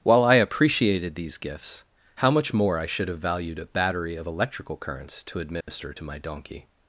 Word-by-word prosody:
While 115 Hz, +2 st, +8 dB
I 125 Hz, +1 st, +9 dB
appreciated 110 Hz, -, +4 dB
these 80 Hz, -2 st, -7 dB
gifts, -, -, -5 dB, 0.3 s
how 130 Hz, -, +5 dB
much 150 Hz, 0 st, +2 dB
more 100 Hz, -5 st, +3 dB
I 80 Hz, -, -3 dB
should 95 Hz, +3 st, -2 dB
have 85 Hz, -3 st, -6 dB
valued 85 Hz, -1 st, -3 dB
a 80 Hz, -, -8 dB
battery 90 Hz, -3 st, -1 dB
of 80 Hz, +1 st, -10 dB
electrical 85 Hz, -1 st, -4 dB
currents -, -, -8 dB
to -, -, -8 dB
administer 85 Hz, 0 st, -6 dB
to 80 Hz, -, -12 dB
my 70 Hz, -1 st, -10 dB
donkey. -, -, -12 dB
90 Hz, 190 wpm, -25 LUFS, 80-110 Hz, 0.3 s, I